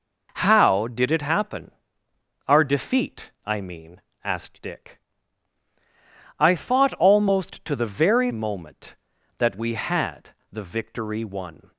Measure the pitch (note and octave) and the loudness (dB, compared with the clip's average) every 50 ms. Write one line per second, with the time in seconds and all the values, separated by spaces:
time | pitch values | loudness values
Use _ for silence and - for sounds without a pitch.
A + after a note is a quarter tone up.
0 | _ _ _ _ _ _ _ - - F#3+ A3 G#3+ D#3+ G#2+ F#2+ G2 A2 B2 A#2 A#2 | _ _ _ _ _ _ _ -2 2 4 6 6 6 6 4 2 0 -4 0 0
1 | B2 B2+ D#3+ D#3 C#3+ C#3+ D#3+ F#3+ G#3 _ - F2 D#2 - _ _ _ _ _ _ | 2 2 2 -2 0 -2 -2 -2 -2 _ -6 -10 -10 -12 _ _ _ _ _ _
2 | _ _ _ _ _ _ _ _ _ - C#3+ D#3 D3+ B2 C#3 C3+ - - B3 C4 | _ _ _ _ _ _ _ _ _ 4 4 4 6 4 0 -2 0 0 0 0
3 | F#3 - _ - - - _ _ _ G#2+ G#2+ G#2 F#2+ F2+ F2 E2 D#2+ E2 D#2+ C#2+ | 0 -2 _ -16 -20 -20 _ _ _ -4 -4 -4 -4 -8 -10 -12 -14 -16 -20 -20
4 | _ _ _ _ _ G2+ F#2 F2 - - _ - - F#2+ E2+ - _ - - _ | _ _ _ _ _ -4 -4 -4 -6 -14 _ -12 -12 -12 -12 -12 _ -20 -20 _
5 | _ _ _ _ _ _ _ _ _ _ _ _ _ _ _ _ _ _ _ _ | _ _ _ _ _ _ _ _ _ _ _ _ _ _ _ _ _ _ _ _
6 | _ _ - - - - - _ D3 E3+ F3+ - - - - C4 C4+ C#4 - - | _ _ -20 -20 -20 -20 -2 _ 2 2 2 0 -2 0 2 2 2 2 2 4
7 | D#3+ F#3+ G3+ G#3 G#3 G3 G3 F#3+ F3+ - - - _ - D3 A2 A#2 G#2+ G2 G2+ | 4 6 6 6 4 2 0 0 -2 -6 -14 -14 _ -4 -2 -2 -2 -4 0 0
8 | D#3 F#3 A3+ B3 B3 D3+ C3 A2 A2 G#2+ G#2 F#2 E2 D2+ - _ - - - _ | 2 2 2 2 0 -2 -4 -4 -4 -4 -4 -6 -8 -14 -18 _ -20 -20 -20 _
9 | _ _ _ _ _ _ _ _ A#2+ A#2 - G2 A2+ A#2 A2+ G#2+ - - F3 E3+ | _ _ _ _ _ _ _ _ -2 -2 0 -2 -4 -4 -4 -4 -4 -2 -2 -2
10 | B2+ F2 D2 B1+ _ - _ _ _ _ - A2 G2 F2 F2+ A2+ A2+ _ _ B2 | -2 -2 -6 -12 _ -20 _ _ _ _ -10 -8 -8 -4 -4 -6 -6 _ _ -6
11 | A2+ G#2+ G#2+ A2 A2+ G2+ F#2+ G2 F#2 F2 D#2+ - - - _ | -4 -4 -4 -4 -4 -6 -6 -8 -8 -8 -12 -16 -20 -20 _